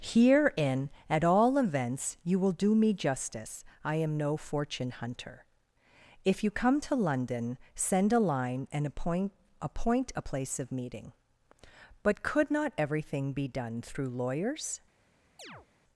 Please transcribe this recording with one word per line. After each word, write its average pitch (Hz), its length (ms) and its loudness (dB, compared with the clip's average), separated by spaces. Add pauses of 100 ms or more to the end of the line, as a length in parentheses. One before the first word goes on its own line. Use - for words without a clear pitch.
Herein, 196 840 4 (220)
at 151 120 2
all 220 360 4
events, 170 640 -2
you 180 160 0
will 190 140 2
do 202 200 2
me 220 180 4
justice; - 720 -6 (200)
I 151 140 -2
am 156 200 0
no 151 180 0
fortune 143 540 -6
hunter. - 560 -12 (800)
"If 190 180 2
you 208 60 2
come 262 320 2
to 294 160 -2
London, 233 640 0 (180)
send 196 380 2
a 240 60 6
line 131 520 0
and 147 140 -2
appoint 175 480 -2 (280)
appoint 240 540 0
a 151 60 -6
place 135 400 -6
of 131 160 -6
meeting. 123 400 -8 (880)
But 208 200 2
could 294 280 2
not 302 260 0
everything 147 540 -2
be 135 160 -4
done 120 360 -6
through 135 260 -6
lawyers? 135 720 -4 (1160)